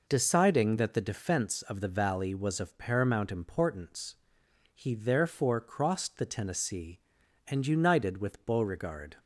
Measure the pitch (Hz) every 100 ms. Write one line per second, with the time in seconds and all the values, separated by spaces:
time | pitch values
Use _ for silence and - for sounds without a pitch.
0 | _ 135 - 175 196 151 107 110 110 -
1 | 101 98 - 160 104 - - 101 98 92
2 | 101 95 95 98 101 - 95 - - 120
3 | 127 113 101 90 82 - 165 98 85 -
4 | - - _ _ _ _ _ _ 135 113
5 | 110 131 165 - 135 117 - - 151 185
6 | - - 120 - 101 90 - 92 82 85
7 | _ _ _ _ - 139 135 156 170 170
8 | 98 92 101 - - 117 107 90 87 78
9 | 73 -